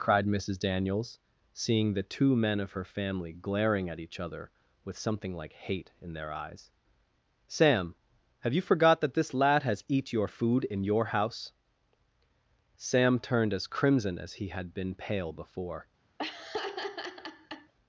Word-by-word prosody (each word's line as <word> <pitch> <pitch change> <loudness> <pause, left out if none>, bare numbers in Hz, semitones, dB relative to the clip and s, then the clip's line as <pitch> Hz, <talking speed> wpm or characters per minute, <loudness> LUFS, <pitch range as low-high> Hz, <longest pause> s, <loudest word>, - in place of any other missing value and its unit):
cried 100 0 +4
Missus 100 -1 -1
Daniels, 95 +3 -1 0.3
seeing 110 -3 +2
the 100 -1 -1
two 135 +7 +3
men 105 -3 +2
of 95 -1 -6
her 95 - -5
family 95 -3 -5
glaring 100 +2 0
at 80 - -9
each 80 +1 -11
other - - -8 0.3
with - - -10
something 105 -4 -3
like 80 -3 -10
hate - - -6
in 85 -2 -11
their 75 -1 -7
eyes. 75 - -10 0.8
"Sam, 115 - +5 0.5
have 120 - -1
you 175 - +3
forgot 165 -3 +7
that 150 -4 0
this 160 -1 +1
lad 140 +3 +5
has 105 -7 -1
eat 135 -2 0
your 110 -3 +1
food 120 +4 +1
in 100 -1 -3
your 105 +1 +1
house?" 105 +2 -1 1.3
Sam 125 -1 +4
turned 115 -4 +1
as 95 -1 -2
crimson 125 -11 +2
as - - -11
he 100 -3 -7
had 90 0 -8
been 95 +1 -5
pale 95 -4 -4
before. 90 +2 -10
105 Hz, 150 wpm, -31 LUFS, 95-120 Hz, 1.3 s, forgot